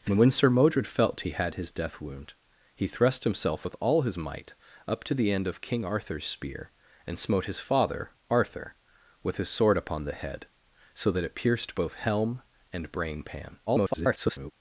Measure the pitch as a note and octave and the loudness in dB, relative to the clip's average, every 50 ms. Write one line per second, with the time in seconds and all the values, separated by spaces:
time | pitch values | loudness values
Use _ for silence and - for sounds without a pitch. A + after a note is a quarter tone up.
0 | _ - G2 G2+ A#2 C3 C3+ - - C3 B2 B2 C#3 D#3+ - C3+ G#2 - - - | _ 0 4 6 6 6 8 6 6 6 6 6 4 6 4 2 -2 0 2 2
1 | A2+ - - - - F2 D2+ - F2+ F2 E2 - E2+ - - - E2 D#2 - - | 2 2 2 -4 -6 -6 -4 -2 -4 -4 -4 -6 -8 -6 -4 -4 -4 -4 -6 -8
2 | D2 C#2+ C2+ C#2 C2+ - - _ _ _ _ _ _ _ _ - G#2 F2+ - - | -10 -10 -10 -10 -14 -16 -20 _ _ _ _ _ _ _ _ -4 -4 -4 2 4
3 | A#2+ C3 C3 - - A#2 G2 - - F2 D#2 - - - - - - A#2 D3 E3 | 4 4 4 2 0 -2 0 2 0 0 0 -2 -6 -10 -8 -2 0 2 2 2
4 | C3+ A#2 F2 E2+ D#2 C#2+ - - - - - _ _ - - - - - G#2+ - | 2 0 -4 -4 -6 -6 -8 -8 -12 -16 -20 _ _ -20 -20 -14 -6 -6 -6 -4
5 | - - C#3+ C3 A2+ G2+ G2+ F#2+ F#2+ F#2 E2+ - - - A#2+ A#2+ G#2+ F2 G2+ G#2+ | -2 -2 0 2 2 2 2 2 0 -2 -4 -6 -6 -4 -4 -4 -2 -2 -4 -4
6 | - - E2 D2+ - - - - C#2 C#2 C2+ - - - _ _ _ _ _ _ | -4 -4 -6 -4 -4 -6 -6 -4 -8 -8 -8 -10 -12 -14 _ _ _ _ _ _
7 | _ - F2+ - - - G#2+ F#2+ - - F#2 - - - C3+ C#3 A2 D2 - - | _ -8 -4 -4 0 2 2 0 0 -2 -6 -8 -2 0 2 2 2 2 0 -6
8 | - - _ _ _ _ A#2+ A#2+ G#2+ - - C#2+ - - - _ _ _ _ _ | -8 -12 _ _ _ _ 2 2 2 2 -4 -12 -12 -12 -16 _ _ _ _ _
9 | _ _ _ _ _ - - - F#2 - - - A#2 G#2+ G2+ F2 - - E2 D2+ | _ _ _ _ _ -4 -2 -2 -2 0 2 4 6 6 4 4 0 -2 -6 -4
10 | D2 C#2+ - - - C#2+ - - - _ _ _ _ _ _ _ - _ _ - | -4 -6 -6 -6 -8 -8 -8 -10 -12 _ _ _ _ _ _ _ -20 _ _ 0
11 | - G#2+ E2+ F2+ E2+ - _ - - A#2+ A#2 A2+ - - - - F2 D#2 - - | 0 2 2 2 -2 -2 _ 0 2 2 2 2 -2 -6 -2 -2 -2 -2 -4 -4
12 | - A2+ G#2 G#2+ A2 A2+ B2 B2+ _ _ _ _ _ _ - F2 D#2+ D#2 - F2 | -2 0 0 2 0 0 -2 -6 _ _ _ _ _ _ -8 -8 -8 -6 -4 -4
13 | E2+ D#2+ D2+ D2+ - - - C#2+ - - - - _ G#2 A#2+ C#3+ G2+ - - - | -4 -4 -4 -6 -8 -10 -10 -12 -12 -12 -16 -10 _ 0 2 2 2 2 0 0
14 | F2 - A2 - - - - - C3+ C#3 _ _ | 0 0 0 2 0 0 0 -2 -6 -10 _ _